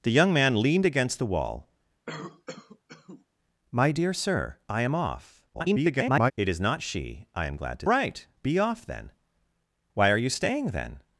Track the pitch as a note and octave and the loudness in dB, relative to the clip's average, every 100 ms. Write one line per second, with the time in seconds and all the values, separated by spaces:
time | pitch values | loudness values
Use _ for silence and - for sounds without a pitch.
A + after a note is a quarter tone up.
0 | B2 B2 F#3 D#3+ C3+ A2 B2+ F3 F#3+ C#3 | 4 4 6 6 4 4 4 4 2 2
1 | B2+ - A#2 F2 A#1+ A#1 - _ _ _ | -2 -2 -2 -2 -2 -8 -14 _ _ _
2 | - - - - - - - G#3+ _ - | -14 -12 -14 -16 -18 -18 -20 -20 _ -20
3 | - E3+ _ _ _ _ _ A#2 C#3+ D#3 | -20 -20 _ _ _ _ _ 0 2 2
4 | F3+ F3+ - D#3+ A#1+ - - G#2+ B2 D#3+ | -2 -2 -2 -2 -4 -10 -6 -2 0 0
5 | B2 A#1+ - _ _ - E3+ G3+ D#3+ C3+ | -4 -6 -14 _ _ -6 0 2 2 0
6 | C3 C3+ A#2+ - F#2+ E2+ G2+ D#3 - F#2 | 2 2 2 2 -2 0 0 -2 -4 -6
7 | B1 A#1 - F2+ D2+ D2 B1+ B1 F3 B3+ | -8 -12 -12 -6 -6 -4 -8 -4 0 0
8 | B3+ - - _ C3 F3 A3 A3+ - A1+ | -2 -8 -20 _ -2 0 -2 -4 -10 -12
9 | G#1+ _ _ _ _ _ _ _ _ - | -12 _ _ _ _ _ _ _ _ 2
10 | G2+ G#2 B2 - F#3+ C4+ A#3+ F2 A#1 A#1+ | 4 4 0 -2 -2 -2 -2 -6 -8 -14
11 | _ | _